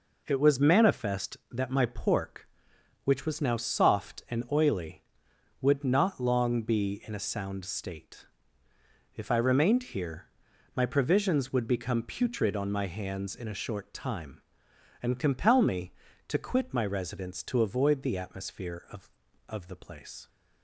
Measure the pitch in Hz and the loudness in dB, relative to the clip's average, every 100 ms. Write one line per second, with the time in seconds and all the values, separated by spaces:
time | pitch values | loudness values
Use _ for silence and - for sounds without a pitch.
0 | _ _ - 139 151 127 143 190 226 - | _ _ -2 6 6 8 6 8 6 4
1 | 104 98 - - _ 123 127 135 123 - | -4 -4 -6 -12 _ -6 -2 0 0 0
2 | - 135 80 - - _ _ _ _ _ | 2 0 0 -14 -20 _ _ _ _ _
3 | - 131 - - 131 117 - - 175 101 | -2 0 -2 -2 0 0 -4 2 4 4
4 | - - - 117 120 147 156 98 80 - | -2 -18 -6 -4 -2 2 2 2 -4 -12
5 | _ _ _ _ _ _ 131 139 131 131 | _ _ _ _ _ _ 0 2 2 2
6 | 185 - 123 123 120 120 110 110 101 101 | 2 0 0 2 2 0 2 0 0 -4
7 | - 104 - 110 98 98 90 - - 80 | -6 -6 -6 -6 -4 -6 -6 -8 -8 -10
8 | _ - - _ _ _ _ _ _ _ | _ -20 -20 _ _ _ _ _ _ _
9 | _ - 104 117 123 131 165 247 - - | _ -12 0 2 4 4 4 2 -2 -4
10 | 85 80 - _ _ _ _ - 127 139 | -4 -6 -14 _ _ _ _ -2 0 0
11 | 131 196 202 151 123 127 117 123 120 120 | 2 2 2 0 0 -2 0 -2 0 -2
12 | - - 240 - 107 101 98 101 101 92 | -2 -4 -4 0 0 0 -2 -2 -2 -4
13 | 98 98 98 - 113 101 - 104 - - | -4 -4 -6 -8 -8 -6 -6 -6 -8 -8
14 | 135 98 71 71 _ _ _ _ _ _ | -6 -6 -8 -16 _ _ _ _ _ _
15 | 120 127 143 131 208 262 156 92 92 - | -4 0 0 2 4 4 4 0 -6 -14
16 | - _ - - - 254 254 127 104 98 | -20 _ -6 -6 -2 -2 0 -2 0 -2
17 | 90 92 92 - - 123 107 120 143 143 | -4 -6 -8 -8 -4 0 0 2 0 0
18 | 131 92 92 95 - - 87 85 - 95 | -2 -4 -6 -10 -12 -8 -8 -8 -10 -16
19 | - _ _ _ - 110 87 90 - 76 | -16 _ _ _ -10 -10 -8 -14 -12 -16
20 | - - - _ _ _ | -14 -18 -18 _ _ _